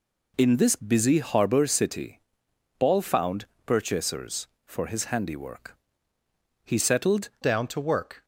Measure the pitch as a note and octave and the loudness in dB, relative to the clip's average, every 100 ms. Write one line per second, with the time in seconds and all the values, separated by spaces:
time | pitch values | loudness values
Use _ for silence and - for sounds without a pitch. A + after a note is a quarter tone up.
0 | _ _ _ - B2+ B2 A#3 - G#2 A#2 | _ _ _ 2 4 4 2 0 0 2
1 | A#2 D#3 B2+ A2+ G2+ B2+ D3 - G2+ - | 4 2 2 2 4 2 2 0 -2 -4
2 | B1 - _ _ _ _ _ _ B2+ F#3+ | -10 -14 _ _ _ _ _ _ 2 2
3 | - B2 F2 G2+ - _ - A2+ - F2+ | 2 0 0 -4 -10 _ -2 0 0 -4
4 | - C2+ A#1 - - _ _ - E2 A2 | -4 -6 -8 -10 -12 _ _ -8 -6 -6
5 | - A#2+ F2+ D2 C2+ - - _ _ _ | -4 -4 -4 -6 -10 -14 -20 _ _ _
6 | _ _ _ _ _ _ - A2+ - B2 | _ _ _ _ _ _ -4 -2 2 0
7 | F#3 G#3 - _ C3+ A2 A#2+ - C#3+ B2+ | 2 -2 -4 _ -2 -2 -4 -6 -2 -4
8 | - - | -4 -20